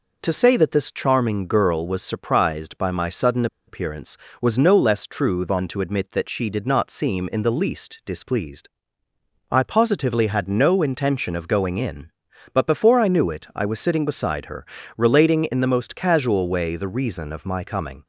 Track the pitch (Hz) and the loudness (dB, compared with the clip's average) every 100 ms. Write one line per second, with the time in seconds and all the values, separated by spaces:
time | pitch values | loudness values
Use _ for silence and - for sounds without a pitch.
0 | _ _ - 160 240 240 156 147 - - | _ _ -2 4 4 6 4 2 -2 -4
1 | 139 131 117 104 90 107 95 82 85 92 | 0 2 2 -2 0 2 4 2 -2 -4
2 | - 107 - 123 87 78 78 - 92 90 | -4 -8 0 2 2 -2 -10 -4 -2 -2
3 | 85 - 123 120 117 _ _ - 85 76 | -4 0 0 0 -4 _ _ -8 -6 -6
4 | 67 - - - 120 110 156 202 120 104 | -8 -10 -10 -2 0 4 4 4 4 0
5 | - - 135 90 90 95 92 98 90 101 | -4 -2 0 0 0 -2 -2 -4 -2 -2
6 | 92 98 - - 113 101 107 135 - - | -2 -4 -4 -4 -4 -4 0 0 0 -2
7 | 143 92 90 107 113 123 190 - - - | -2 -2 -2 0 0 0 -4 -4 -8 -10
8 | - 90 - 123 76 69 - _ _ _ | -8 -8 -4 -4 -4 -12 -16 _ _ _
9 | _ _ _ _ _ 127 131 220 226 196 | _ _ _ _ _ 0 2 2 2 0
10 | 131 117 110 104 90 101 147 190 147 127 | 0 0 0 0 0 2 2 2 0 0
11 | 139 135 - 87 85 104 92 90 120 71 | -2 -2 -2 -6 0 0 0 -2 -4 -8
12 | 76 _ _ _ - - 131 151 220 247 | -16 _ _ _ -2 -2 0 4 6 6
13 | 208 180 92 76 - - 104 110 - 160 | 4 2 2 -2 -10 -6 -4 0 0 0
14 | 147 - 95 73 - 73 - - - - | -2 -2 -2 -4 -6 -14 -14 -20 -18 0
15 | 117 139 156 160 160 127 131 127 - - | 4 6 6 4 0 0 2 0 -2 -4
16 | 185 165 123 101 90 90 85 82 95 110 | 0 2 2 0 2 0 -2 -4 -4 -4
17 | 131 85 76 78 95 92 90 104 73 69 | -4 -4 -6 -8 -6 -6 -4 -6 -6 -10